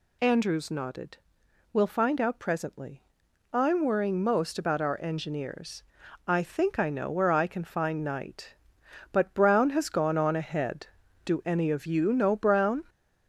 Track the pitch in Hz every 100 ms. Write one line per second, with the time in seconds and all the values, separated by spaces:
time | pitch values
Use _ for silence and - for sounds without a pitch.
0 | _ _ 247 240 214 160 - 151 131 -
1 | - - _ _ _ _ _ 208 202 -
2 | 233 294 233 240 - 165 - - 135 139
3 | _ _ _ _ _ 240 277 349 285 214
4 | 202 185 208 214 160 - 165 151 151 -
5 | 165 160 151 147 131 - - - _ _
6 | - - - 175 175 - 381 - 160 139
7 | 131 165 185 156 175 185 170 175 160 160
8 | 151 135 - - - _ _ _ - -
9 | - 196 185 - 202 202 269 285 294 175
10 | 156 160 156 160 156 165 131 - - _
11 | _ _ - 160 - 170 160 147 165 160
12 | 170 254 196 208 214 202 196 262 - _
13 | _ _